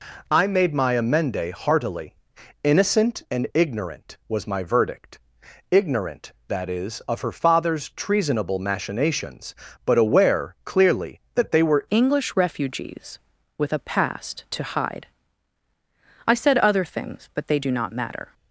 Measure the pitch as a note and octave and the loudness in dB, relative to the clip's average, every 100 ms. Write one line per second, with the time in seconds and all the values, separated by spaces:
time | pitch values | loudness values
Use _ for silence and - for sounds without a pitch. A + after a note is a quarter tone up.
0 | - - - D#3 G3 F#3+ F3+ C#3+ B2+ B2 | -18 -20 0 2 2 2 2 2 2 2
1 | A#2 D3+ D3+ G2 E2+ F2+ - D#3 A2+ E2+ | 2 2 0 -2 -6 -4 0 0 0 -6
2 | D#2 _ _ - - _ D3 D3+ G3 A3 | -10 _ _ -20 -20 _ 2 2 4 2
3 | A#3 - _ B2+ B2+ D#3 E3 A2 F2+ C#2+ | 0 -2 _ -4 -2 0 0 -2 -8 -10
4 | - - _ A2 G#2 G2 E2+ A#2+ F#2+ - | -18 -20 _ -6 -4 -6 0 2 2 -4
5 | _ - _ _ - - _ F#3 F#3 A#2+ | _ -20 _ _ -20 -20 _ 2 2 -2
6 | F2+ C#2+ - _ _ G2 F2+ F2+ G2 - | -4 -10 -18 _ _ -6 -4 -4 -6 -10
7 | - A#2 A#2 - E3 E3 E3 D#3+ - - | -6 -4 -4 0 4 4 2 -4 -8 -12
8 | - G#3 D#3 A2+ F2+ F#2+ G2 G2 - G#2 | -2 0 0 -2 -2 -4 -2 -6 -6 -2
9 | D#3 - D2+ A#1+ - - - - - A#2 | -2 -2 -10 -14 -18 -18 -20 -6 2 4
10 | A2 D3+ F3+ F2+ C#2+ _ - F#3 F#3+ A2+ | 6 6 4 2 -4 _ -4 2 4 2
11 | E2+ - _ - A#3+ D#3+ D#3+ D3 - A3 | -4 -10 _ -2 2 2 4 2 2 2
12 | B3+ C#4+ - - F3 - C3+ - - - | 2 2 0 0 0 -2 -6 -6 -10 -12
13 | - - _ _ _ - D3 D3 - G#3 | -16 -20 _ _ _ -6 -2 -2 -2 0
14 | D3+ - - - _ - C#3+ D#3 C3 - | 0 -4 -12 -16 _ -10 -4 -4 -4 -8
15 | - _ _ _ _ _ _ _ _ _ | -16 _ _ _ _ _ _ _ _ _
16 | _ _ - A#3+ D4 C4 G#3 G3 F3 - | _ _ 0 2 4 4 4 2 -2 -6
17 | - - - - - D3 C#3 B2+ A2+ A2+ | -8 -12 -10 -10 -2 -2 0 -2 -4 -4
18 | A#2 - - _ _ | -6 -8 -14 _ _